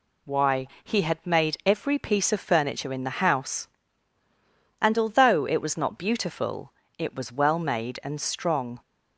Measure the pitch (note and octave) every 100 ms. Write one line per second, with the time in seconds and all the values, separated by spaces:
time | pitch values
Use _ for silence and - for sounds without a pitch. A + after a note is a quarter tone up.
0 | _ _ - C#3 C#3 C3+ C3 - - G#3+
1 | D#3+ D#3+ F3 E3 D#3 - F#3+ G#3 - C#4+
2 | - G#3 - G#3 - E3+ C#3+ - C3+ C3
3 | C3 - F#3 C3+ C3 - - _ _ _
4 | _ _ _ _ _ _ _ _ A3 A3
5 | A3 A#3+ C4 F3 C3+ D3+ D#3 E3 C#3+ A2
6 | F#3 A#3 E3+ - A2 G#2 G2 _ _ -
7 | E3 C3 B2 B2 D3 E3 D#3+ A#2 A#2 B2
8 | C3+ D3 - - F3 D3 A#2+ A#2+ _ _
9 | _